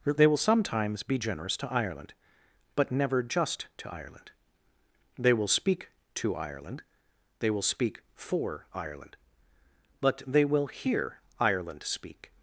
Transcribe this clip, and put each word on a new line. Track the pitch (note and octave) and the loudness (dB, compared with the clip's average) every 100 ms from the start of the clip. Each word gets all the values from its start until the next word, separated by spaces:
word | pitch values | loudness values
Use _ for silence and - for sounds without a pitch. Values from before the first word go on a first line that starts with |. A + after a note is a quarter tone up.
They | C#3+ D3 D3+ | -2 6 6
will | D3+ | 6
sometimes | - A3+ G3 A2+ G#2+ G#2 | 4 2 2 -2 -2 -4
be | - C3 | -4 -2
generous | A2+ E2 F2 - | -2 -4 -6 -6
to | B2+ | -2
Ireland; | B2 G#2 C#2+ - - _ _ _ _ _ | 0 -2 -6 -14 -20 _ _ _ _ _
but | - C#3 | -2 0
never | C3 C#3 B2+ | 0 0 0
just | A#2+ F3 D#3 - - - | 0 -2 -2 -4 -10 -14
to | - | -12
Ireland. | E2+ C#2+ D#2+ - _ _ _ _ _ _ _ _ - | -12 -14 -18 -20 _ _ _ _ _ _ _ _ 2
They | B2 | 4
will | A#2 G#2 | 6 4
speak | - - F3+ - _ _ | 2 2 0 -4 _ _
to | - A2 | -4 -2
Ireland; | D#2 D2+ C#2 D2 C3+ - _ _ _ _ _ | -2 -6 -8 -10 -12 -12 _ _ _ _ _
they | A2+ | 0
will | G#2 | 0
speak | - - A#2 - _ | -2 0 -2 -2 _
for | - - F3+ A2 D2+ - | -18 -4 -2 -2 -6 -8
Ireland; | F#2 D#2+ C#2+ - - _ _ _ _ _ _ _ _ | -8 -8 -10 -16 -20 _ _ _ _ _ _ _ _
but | C3+ - C3+ | 0 0 2
they | C#3+ | 4
will | D3 D3 C#3+ | 4 2 0
hear | - C4 D3 C2+ - _ _ | -4 -2 0 -2 -8 _ _
Ireland | A2+ F#2 E2+ D2+ | 0 0 -4 -10
speak. | - - E2 E2 - _ | -8 -8 -10 -16 -20 _